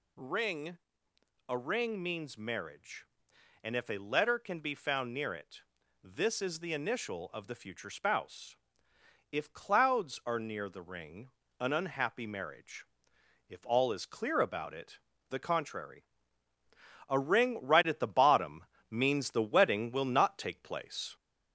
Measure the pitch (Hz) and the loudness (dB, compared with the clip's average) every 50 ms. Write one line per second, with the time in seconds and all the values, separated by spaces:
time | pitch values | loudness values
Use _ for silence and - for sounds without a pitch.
0 | _ _ _ - 135 127 170 214 233 208 175 147 147 170 180 - _ _ _ _ | _ _ _ -14 -8 -4 -2 0 0 0 -2 -4 -6 -10 -12 -14 _ _ _ _
1 | _ _ _ _ _ _ _ _ _ - 127 123 123 143 196 233 240 226 220 196 | _ _ _ _ _ _ _ _ _ -4 -4 -4 -2 -2 -2 0 0 -2 -2 -4
2 | 175 175 175 165 156 135 - 107 107 117 117 107 85 78 73 78 _ - - - | -4 -4 -4 -4 -6 -10 -10 -8 -4 -4 -2 -2 -4 -6 -12 -16 _ -16 -16 -16
3 | - _ _ _ _ _ _ - - _ _ _ - 110 120 123 117 - 107 98 | -18 _ _ _ _ _ _ -20 -20 _ _ _ -8 -2 -2 -2 -2 -2 -6 -6
4 | 101 101 123 156 214 233 240 233 _ - 180 160 147 151 143 - - 147 139 135 | -4 2 2 2 4 4 0 -2 _ -8 -10 -6 -6 -8 -8 -4 -2 -2 0 0
5 | 127 120 120 139 147 117 90 80 - _ - - _ _ _ _ _ _ _ _ | -2 -2 -4 -4 -4 -4 -6 -8 -10 _ -20 -20 _ _ _ _ _ _ _ _
6 | - 95 92 131 185 226 - - 196 185 165 160 170 170 160 147 143 185 240 240 | -20 -16 -4 -2 -2 -2 0 -2 -4 -4 -6 -6 -6 -4 -4 -4 -2 -2 -4 -4
7 | - - 95 85 87 - - 110 101 - 120 - - 98 87 - - 101 - - | -4 -6 -6 -8 -8 -8 -10 -10 -8 -8 -12 -10 -10 -14 -12 -12 -12 -12 -12 -2
8 | - 196 208 120 - - - - - - - _ _ _ _ _ _ _ _ _ | -2 0 0 0 -2 -6 -16 -18 -18 -20 -20 _ _ _ _ _ _ _ _ _
9 | _ - _ _ _ _ - 147 147 - _ - - - 202 220 262 269 254 240 | _ -20 _ _ _ _ -4 -4 -4 -6 _ -18 -2 2 4 6 6 4 2 -2
10 | 180 139 - - _ 120 117 113 113 110 107 104 101 98 90 95 87 87 92 87 | -4 -6 -12 -8 _ -2 -2 -2 -2 -4 -4 -4 -4 -6 -6 -10 -12 -10 -10 -10
11 | 80 73 82 98 123 131 _ _ _ _ _ _ 123 131 143 160 190 175 - 135 | -10 -12 -14 -16 -16 -18 _ _ _ _ _ _ -2 0 0 0 -2 -4 -2 -2
12 | 127 113 _ - 117 107 104 98 90 76 69 58 _ - - - - _ _ _ | -2 -2 _ -6 -8 -6 -6 -6 -6 -8 -10 -14 _ -16 -16 -16 -16 _ _ _
13 | _ _ _ _ _ _ _ _ _ _ 98 - - 120 117 127 131 123 104 90 | _ _ _ _ _ _ _ _ _ _ -16 -14 -2 2 4 4 4 4 0 -4
14 | - _ - - 220 277 320 277 151 92 92 82 78 73 73 82 - - - - | -6 _ -8 -4 -4 0 2 2 2 2 0 -6 -6 -8 -10 -12 -14 -14 -20 -20
15 | _ _ _ _ _ _ 131 127 - - 170 165 147 - - 92 76 69 67 71 | _ _ _ _ _ _ -8 -8 -2 0 0 0 0 -4 -8 -10 -10 -10 -16 -20
16 | _ _ _ _ _ _ _ _ _ _ _ _ _ _ - - - - - - | _ _ _ _ _ _ _ _ _ _ _ _ _ _ -20 -20 -20 -20 -20 -20
17 | - - 135 139 135 151 185 226 247 254 233 - 123 131 151 170 175 165 147 - | -4 0 0 0 2 4 4 4 4 4 0 -4 2 8 8 8 8 6 2 0
18 | 123 107 92 127 131 147 139 110 85 76 73 82 - _ _ _ _ _ 113 117 | -2 2 6 8 10 10 8 8 4 0 -8 -14 -18 _ _ _ _ _ 0 2
19 | 131 139 143 143 127 - - 120 110 104 131 180 196 139 104 104 117 117 120 135 | 2 2 2 2 -2 0 0 0 0 4 6 6 6 6 4 0 0 -2 -2 -2
20 | 139 131 123 135 180 - - - - 92 82 _ - - 90 67 - - - - | 0 2 4 4 4 4 2 -6 -8 -8 -8 _ -10 -8 -8 -8 -8 -10 -10 -10
21 | - - - _ _ _ _ _ _ _ | -10 -10 -12 _ _ _ _ _ _ _